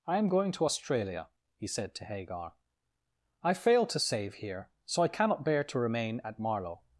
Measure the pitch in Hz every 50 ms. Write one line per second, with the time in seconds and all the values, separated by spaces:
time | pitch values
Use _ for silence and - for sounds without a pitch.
0 | _ - 175 208 220 190 180 185 196 190 180 - 165 147 - - - - 147 120
1 | 104 95 90 82 80 - _ _ _ _ _ _ 107 98 - - 104 95 _ -
2 | 98 110 107 98 92 87 92 87 85 82 _ _ _ _ _ _ _ _ _ _
3 | _ _ _ _ _ _ _ _ - 170 185 - - 233 240 247 220 - - 151
4 | - - 131 110 101 101 - - 110 104 95 92 - _ _ _ _ - - -
5 | - - - - 214 220 190 - 139 156 151 143 143 - - 131 120 117 113 117
6 | 117 110 110 123 - 110 107 - 110 110 110 101 92 85 85 - _ _ _